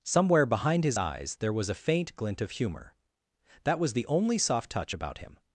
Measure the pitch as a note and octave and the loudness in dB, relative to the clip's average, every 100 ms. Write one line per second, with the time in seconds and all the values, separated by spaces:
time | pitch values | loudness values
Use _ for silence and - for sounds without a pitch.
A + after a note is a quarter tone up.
0 | - F3+ F#3 E3 C3+ A2 D3 E3+ D#3 A2+ | 2 2 6 6 6 2 2 2 2 0
1 | F2 C2+ C#2 - A2 A2 G2 G2 - E3 | -2 -4 -10 -4 -2 -2 -2 -2 0 0
2 | E3+ - G#2+ G2+ G#2+ - A#2 D#2 A1+ _ | -2 -6 -6 -4 -6 -2 -4 -4 -12 _
3 | _ _ _ _ _ - - E3 E3 A#2 | _ _ _ _ _ -6 -2 0 0 0
4 | - D#3 A3+ A#3 - A#2+ - G#2+ D#2+ E2 | 0 0 2 0 0 -2 -2 -6 -4 -6
5 | D#2 - - - _ | -8 -8 -14 -18 _